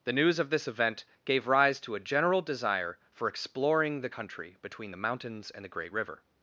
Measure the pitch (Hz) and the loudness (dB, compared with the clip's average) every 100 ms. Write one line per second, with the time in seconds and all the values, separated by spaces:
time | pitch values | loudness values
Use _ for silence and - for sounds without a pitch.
0 | - 127 165 165 143 151 - 113 113 107 | 0 4 4 4 0 0 -2 2 2 0
1 | - _ - 127 117 135 139 135 - 104 | -16 _ 0 0 4 6 6 4 -4 -6
2 | 95 139 170 185 160 127 117 95 87 - | 0 2 4 2 0 -2 0 0 -2 -8
3 | _ - 113 - - 131 143 156 151 143 | _ -4 -4 -2 -8 0 2 4 2 -2
4 | 123 - 104 - 85 95 101 - 107 90 | -6 -8 -10 -10 -14 -12 -14 -10 -12 -4
5 | 110 123 123 110 104 110 98 - 82 104 | -4 -4 -6 -10 -12 -14 -10 -10 -6 -6
6 | 98 78 _ _ | -6 -10 _ _